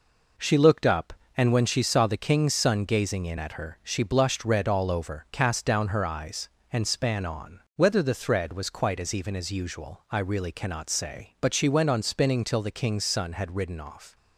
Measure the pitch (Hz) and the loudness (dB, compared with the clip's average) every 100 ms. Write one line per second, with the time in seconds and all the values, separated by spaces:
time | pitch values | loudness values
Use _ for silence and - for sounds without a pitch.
0 | _ _ _ _ - 147 156 - 127 87 | _ _ _ _ 2 8 8 8 2 2
1 | - - _ - 123 123 120 - 117 135 | -2 -18 _ 2 4 4 4 2 2 4
2 | 110 107 - 147 147 - 135 104 101 110 | 4 0 2 2 2 2 2 0 2 0
3 | 101 98 85 82 78 - 80 - - - | 0 -2 -4 -6 -8 -8 -12 -12 -8 -4
4 | 104 127 131 - 113 107 98 98 95 87 | 0 2 2 0 0 0 2 0 0 -2
5 | - 76 - - 127 113 - 107 107 107 | -4 -12 -12 -2 0 0 0 0 0 0
6 | 90 78 78 - - _ _ 120 104 - | -2 -4 -8 -10 -12 _ _ -4 -2 -2
7 | 123 104 90 78 - 85 _ - 185 202 | -2 -2 -4 -6 -12 -20 _ 2 4 4
8 | 135 117 - 104 85 87 95 - 110 90 | 0 -2 0 0 0 -6 -8 -2 -2 -2
9 | 87 101 98 95 87 98 90 - 78 95 | -4 -4 -4 -6 -4 -4 -4 -8 -14 -16
10 | _ 107 95 101 90 - 98 80 78 - | _ -4 -2 -2 -4 -6 -8 -6 -6 -6
11 | 147 - - _ 131 - 147 151 156 120 | -6 -12 -18 _ -2 0 2 2 2 0
12 | - - 135 127 113 117 104 - 120 104 | -2 0 0 0 0 -2 -2 -4 -2 -2
13 | - - 87 85 90 92 90 82 73 - | -2 -2 -4 -6 -6 -4 -4 -6 -12 -16
14 | - _ _ | -20 _ _